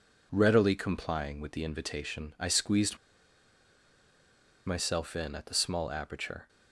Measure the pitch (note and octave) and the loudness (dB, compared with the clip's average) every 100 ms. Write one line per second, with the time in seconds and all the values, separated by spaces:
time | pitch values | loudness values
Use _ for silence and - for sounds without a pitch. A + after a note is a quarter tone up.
0 | _ _ _ G2 G#2 A2 G2 F#2+ G2+ F2 | _ _ _ 4 8 8 6 2 -2 -4
1 | - D#2+ D2 D2 D2 - D#2+ D#2 D2+ D2+ | -2 -4 -4 -8 -8 -4 -4 -4 -6 -8
2 | C#2+ - D#2 - F2 - - G#2 G#2 - | -8 -10 -10 -6 0 0 4 2 2 -2
3 | _ _ _ _ _ _ _ _ _ _ | _ _ _ _ _ _ _ _ _ _
4 | _ _ _ _ _ _ - F2 - E2+ | _ _ _ _ _ _ -6 -2 0 -2
5 | E2 E2+ D#2+ D2+ - - - F2 D#2+ D2+ | -2 -6 -6 -8 -4 -4 -2 -2 -2 -4
6 | D2 - - - - _ _ | -8 -10 -10 -10 -14 _ _